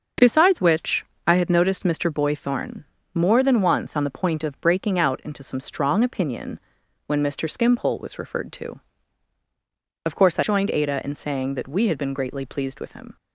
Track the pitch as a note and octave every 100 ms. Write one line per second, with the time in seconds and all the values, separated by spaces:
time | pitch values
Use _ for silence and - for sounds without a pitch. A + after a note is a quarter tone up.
0 | _ - A#3+ D4+ F#4 F4+ F3 D#3+ - -
1 | - _ - F3+ F3 F3 F3+ F#3+ F3 E3
2 | E3+ D3+ D3 D3 C#3+ C3 - - - _
3 | _ E3+ F3 A#3 C4+ B3 F#3 C3 - D3+
4 | C#3+ - F3+ D#3 D3+ - E3 F#3 G#3+ F#3
5 | D3+ B2+ - D3 C#3+ C3 - - C#3+ F3+
6 | A#3+ - D#3 A#2 A1+ - _ _ _ _
7 | - D3 C#3+ - D#3 - A#3 A#3+ C#3 A#2
8 | - - - - - - - - _ _
9 | _ _ _ _ _ _ _ _ _ _
10 | E3 - F#3 - D#3 G3+ G3 - C#3+ C#3
11 | - D3 D3+ C3+ C3 C#3 C3 D#3 A3+ D3
12 | C3+ C#3 C3 C#3 C3+ - C3+ - C3 -
13 | - - _